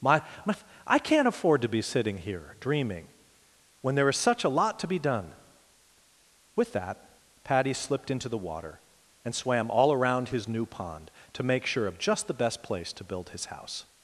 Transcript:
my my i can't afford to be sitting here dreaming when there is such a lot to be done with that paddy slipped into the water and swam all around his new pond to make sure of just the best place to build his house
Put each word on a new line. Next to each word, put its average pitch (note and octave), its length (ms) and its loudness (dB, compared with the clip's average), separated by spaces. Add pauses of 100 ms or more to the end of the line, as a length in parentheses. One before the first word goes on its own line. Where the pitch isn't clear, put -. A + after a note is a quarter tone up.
my D3+ 220 6 (220)
my G3+ 100 0 (320)
i - 100 4
can't D4 300 4
afford D#3 340 4
to A#2 80 0
be A2 140 0
sitting A2 340 0
here F2 420 -8
dreaming B2 480 -2 (760)
when C3+ 140 0
there C#3 140 6
is C3+ 80 2
such - 260 2
a F3 60 2
lot F3 300 2
to F#3+ 80 -4
be F3+ 100 -2
done A#2+ 380 -2 (1200)
with A#3 180 0
that F#2+ 460 -8 (260)
paddy C3+ 300 2
slipped - 360 -4
into B2+ 200 -4
the A#2 80 -4
water E2 420 -10 (460)
and A#2 100 -6
swam A#2 340 0
all B2+ 220 6
around B2+ 380 2
his A2+ 180 -4
new A2+ 180 -2
pond D#2+ 460 -12 (220)
to B2+ 100 -6
make B2+ 220 0
sure A2+ 200 0
of F2+ 120 -4
just - 300 -2
the - 60 -6
best A#2+ 300 -2
place F2+ 300 -6
to - 100 -16
build F2+ 280 -10
his - 140 -10
house - 420 -14 (160)